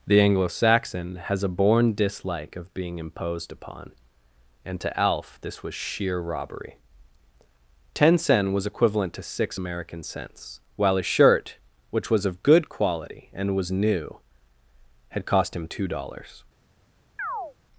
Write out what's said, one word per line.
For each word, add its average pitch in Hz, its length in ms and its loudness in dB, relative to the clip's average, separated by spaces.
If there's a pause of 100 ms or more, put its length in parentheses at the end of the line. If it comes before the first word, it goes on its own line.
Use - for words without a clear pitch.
The 101 120 8
Anglo 101 280 4
Saxon 92 680 0
has 95 260 -2
a 98 40 -2
born 107 460 4
dislike 95 600 -4
of 87 180 -12
being 87 240 -6
imposed 85 540 -6
upon, - 400 -14 (760)
and 92 160 -6
to - 180 -4
Alf 92 420 -2
this - 200 -10
was 82 140 -8
sheer 92 440 -4
robbery! 82 580 -8 (1160)
Ten 165 240 6
sen 104 340 2
was 95 140 0
equivalent 104 480 2
to 92 100 -10
six - 360 -4
American 87 460 -8
cents, - 580 -14 (160)
while 95 220 2
a 92 40 0
shirt, - 560 4 (320)
which 110 200 -2
was 104 160 4
of 90 160 -2
good 160 280 6
quality - 640 -4
and 98 220 -2
was 92 160 -2
new, 95 480 -2 (880)
had - 160 -6
cost 95 300 0
him 82 120 -6
two 98 200 -6
dollars. - 560 -10 (1400)